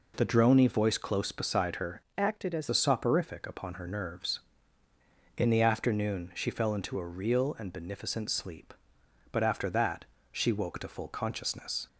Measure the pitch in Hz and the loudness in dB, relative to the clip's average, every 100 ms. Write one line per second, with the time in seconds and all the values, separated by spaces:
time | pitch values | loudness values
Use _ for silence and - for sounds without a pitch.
0 | _ - 117 117 117 135 127 - 110 - | _ -2 4 6 8 8 6 4 2 0
1 | - 101 - - 98 104 90 - 87 90 | 0 -2 -2 -6 -2 0 0 -2 -6 -6
2 | _ - 202 208 185 160 151 120 - 123 | _ -2 -2 -2 -4 -4 0 2 2 2
3 | 120 160 - 85 - - 92 92 87 104 | 4 2 0 -8 -10 -8 -8 -8 -6 -4
4 | 90 87 - - _ _ _ _ _ _ | -6 -6 -8 -8 _ _ _ _ _ _
5 | _ _ _ - 113 113 113 110 123 107 | _ _ _ 0 2 6 4 4 2 2
6 | 104 95 90 - - - 110 104 - 95 | 0 -2 -6 -4 -4 0 -2 0 -4 -6
7 | 87 87 104 123 135 - 101 87 85 98 | -6 -4 0 2 0 -4 -8 -8 -8 -8
8 | 110 113 107 - 95 82 - - _ _ | -4 -4 -4 -4 -6 -12 -16 -20 _ _
9 | _ _ _ 110 110 101 98 107 107 85 | _ _ _ 0 0 0 0 2 0 -2
10 | - _ _ - - 104 90 - 101 - | -14 _ _ -2 0 0 -2 -4 -8 -8
11 | 117 - 110 - - - - - - | -8 -4 -4 -4 -6 -8 -8 -8 -8